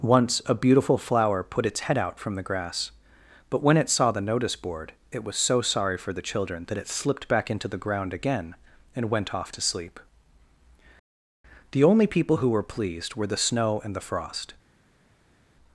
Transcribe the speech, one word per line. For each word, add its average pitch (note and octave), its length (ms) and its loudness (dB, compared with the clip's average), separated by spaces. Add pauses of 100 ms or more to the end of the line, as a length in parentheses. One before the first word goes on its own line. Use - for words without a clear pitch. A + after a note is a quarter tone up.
Once A#2+ 460 4
a B2+ 80 2
beautiful C3 420 4
flower G#2+ 460 0
put - 200 -4
its G#2+ 180 -2
head C#3+ 160 0
out F#2 200 -2
from G#2+ 160 -6
the F#2+ 80 -6
grass, F#2 480 -6 (600)
but C3 100 0
when D3 160 6
it D#3 100 2
saw A#2+ 240 2
the G#2 80 -4
notice A2 360 -2
board D#2+ 380 -10 (180)
it A2+ 120 -8
was G#2 140 -8
so B2 240 2
sorry G2 340 0
for G2 160 -6
the F2+ 120 -6
children F2 440 -4
that G#2 100 -4
it G2 100 -8
slipped - 400 -4
back A2+ 240 2
into G#2+ 160 -4
the G2+ 100 -6
ground G2 340 -2
again, F2+ 440 -4 (400)
and A#2 160 -2
went G#2+ 200 -2
off - 220 -6
to - 100 -12
sleep. - 380 -6 (1700)
The C3+ 100 4
only G#3 240 8
people D#3+ 300 2
who C3 120 2
were G#2+ 140 2
pleased F2 520 -6
were G#2+ 120 -2
the G2+ 100 -2
Snow A2 460 0
and G#2+ 100 -8
the F#2 140 -8
Frost. - 460 -8 (1200)